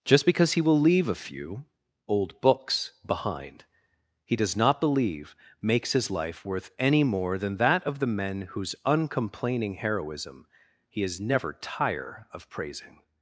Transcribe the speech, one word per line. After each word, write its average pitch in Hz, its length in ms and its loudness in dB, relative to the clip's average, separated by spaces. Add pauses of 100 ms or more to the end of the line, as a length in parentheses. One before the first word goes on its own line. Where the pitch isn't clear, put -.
Just - 240 6
because 175 280 4
he 165 80 2
will 156 180 6
leave 165 300 4
a 90 60 -2
few" 80 500 -10 (420)
old 101 340 -2
books" - 520 2 (120)
behind, 71 600 -4 (600)
he 117 120 -2
does 104 200 -2
not 120 240 4
believe 120 540 0 (260)
makes 110 320 0
his - 180 0
life 82 340 -4
worth 95 340 -6
any 143 240 4
more 95 360 0
than 101 180 -2
that 139 280 2
of 143 140 -4
the 139 80 0
men 98 360 -2
whose 95 420 -8
uncomplaining 127 920 -2
heroism 78 720 -6 (420)
he 107 140 -4
is 90 180 -4
never 110 320 0
tire 98 800 -6
of - 160 -14
praising. - 540 -10 (200)